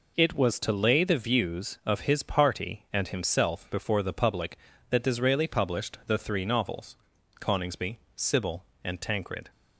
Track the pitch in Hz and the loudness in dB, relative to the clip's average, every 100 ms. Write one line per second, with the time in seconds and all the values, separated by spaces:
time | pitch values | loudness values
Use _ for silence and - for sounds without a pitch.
0 | _ - 160 - 123 - - 101 110 147 | _ 2 2 4 2 2 -2 2 4 4
1 | 180 151 110 123 90 85 101 - - 104 | 4 0 2 0 2 -4 -8 -6 -2 0
2 | - 143 - - 143 - 90 101 _ 101 | 0 -2 0 2 2 2 -8 -10 _ -4
3 | 95 92 90 - 95 82 - 101 - 104 | -2 -4 -2 0 0 -2 -6 -6 0 0
4 | 95 - 117 92 85 - - - _ 123 | 0 0 0 0 -8 -10 -20 -20 _ 0
5 | 131 120 127 139 156 120 90 87 - - | 0 0 2 2 0 0 0 -2 -6 -14
6 | - - - 101 95 120 98 - - - | -2 -2 0 -2 0 0 0 -6 -12 -20
7 | _ _ _ _ - 98 90 - 92 - | _ _ _ _ 0 0 0 -4 -6 -8
8 | _ - - 131 101 82 _ _ 92 90 | _ -8 0 0 0 -6 _ _ -8 -6
9 | - 104 - 90 - _ _ | -4 -4 -4 -10 -12 _ _